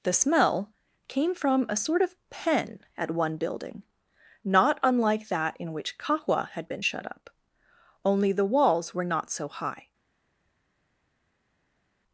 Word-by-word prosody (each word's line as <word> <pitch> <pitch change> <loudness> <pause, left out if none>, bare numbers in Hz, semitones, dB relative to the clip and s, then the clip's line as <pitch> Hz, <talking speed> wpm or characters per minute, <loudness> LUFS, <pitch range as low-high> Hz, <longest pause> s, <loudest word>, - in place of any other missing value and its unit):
The 180 - 0
smell 215 - +4 0.3
came 315 +7 0
from 265 -6 +1
a 210 - -1
sort 320 - +1
of 365 -1 0 0.2
pen 245 - -1 0.2
at 165 -2 -3
one 160 -1 -1
building, - - -6 0.6
not 195 +9 +5
unlike 220 -4 +2
that 160 -5 -1
in 165 -2 -8
which 150 - -7
Kahwa 305 +1 0
had - - -10
been - - -7
shut - - -1
up, 475 - -14 0.7
only 195 0 +3
the 200 0 +2
walls 210 - +3
were 180 0 -2
not 165 -3 -2
so 145 - -4
high. - - -8
210 Hz, 140 wpm, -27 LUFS, 175-275 Hz, 0.7 s, not